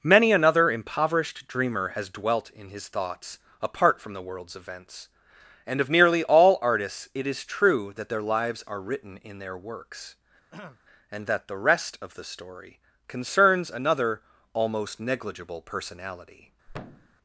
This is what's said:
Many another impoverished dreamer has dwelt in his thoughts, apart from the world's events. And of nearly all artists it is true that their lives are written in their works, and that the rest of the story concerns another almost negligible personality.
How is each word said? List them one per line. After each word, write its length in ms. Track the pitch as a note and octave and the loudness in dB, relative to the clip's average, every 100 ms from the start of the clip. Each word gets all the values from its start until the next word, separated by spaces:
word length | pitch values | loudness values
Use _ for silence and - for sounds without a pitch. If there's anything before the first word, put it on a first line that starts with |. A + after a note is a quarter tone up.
Many 280 | D3+ G3+ A3+ | 6 6 8
another 400 | G3 D#3 D#3+ E3 | 6 6 6 2
impoverished 760 | A2+ - - D#3 E3 D#3 - - | 0 -6 -2 0 0 -2 -12 -8
dreamer 420 | B2 B2+ G#2+ F#2+ | -4 -2 -2 -4
has 200 | - G2 | -4 -8
dwelt 400 | G#2 G#2 A2+ - | -4 0 0 -4
in 200 | - G2 | -20 -14
his 180 | G2+ - | -14 -8
thoughts, 500 | G#2+ F2+ F2+ - - _ _ | -6 -4 -8 -14 -20 _ _
apart 400 | - - F3 - | -8 2 2 2
from 120 | G#2+ | -8
the 80 | G2 | -12
world's 340 | F#2 F#2 E2+ | -10 -12 -12
events. 540 | F#2+ F2+ F#2 F#2 - - _ _ _ - _ - | -16 -14 -14 -14 -20 -20 _ _ _ -20 _ -8
And 160 | C3 | -4
of 80 | C3 | 2
nearly 340 | E3 F3 E3+ | 6 6 6
all 340 | - D#3 F#3 F#3+ | 6 8 8 6
artists 480 | A#2+ A2+ G2 - - | 2 0 -2 -8 -10
it 120 | C#3 C3+ | -6 -6
is 180 | C3 | -6
true 480 | - - G3+ C3+ G2+ G2 | -10 2 4 4 -2 -10
that 120 | G#2 | -6
their 140 | A2 | -6
lives 420 | G#2+ A2 A#2 A2+ - | -2 -2 -2 -6 -10
are 140 | G2+ | -10
written 380 | F#2+ C3+ G#2 F#2+ | -8 -8 -10 -18
in 220 | A2 G2+ | -16 -14
their 180 | F#2+ F#2 | -12 -12
works, 580 | G2 A2 - - - - _ _ _ E3+ F#3 A#2+ _ _ _ | -12 -16 -16 -18 -18 -20 _ _ _ -18 -18 -20 _ _ _
and 160 | G#2 G#2 | -10 -4
that 220 | G#2 - | -4 -4
the 100 | G2 | -2
rest 400 | A#2+ E3+ - - | 2 2 0 -14
of 140 | F#2 | -16
the 100 | - | -14
story 540 | F2 - F2+ F2+ F#2 _ _ _ - | -16 -16 -16 -18 -20 _ _ _ -12
concerns 600 | B2+ B2 - G3 F#3 E3 | -10 -2 6 6 6 -2
another 520 | A#2+ C3+ D3 A#2 G#2+ _ _ _ | -4 0 2 0 -2 _ _ _
almost 460 | A2+ A2 A2 G#2 - | -2 0 0 -4 -6
negligible 600 | A#2 C3 G#2+ F2+ E2+ E2+ | -4 -4 -4 -10 -12 -12
personality. 880 | - G2 - F2 F#2+ F2+ E2+ - _ _ - - - - _ _ | -8 -8 -6 -6 -6 -10 -16 -20 _ _ -14 -14 -14 -20 _ _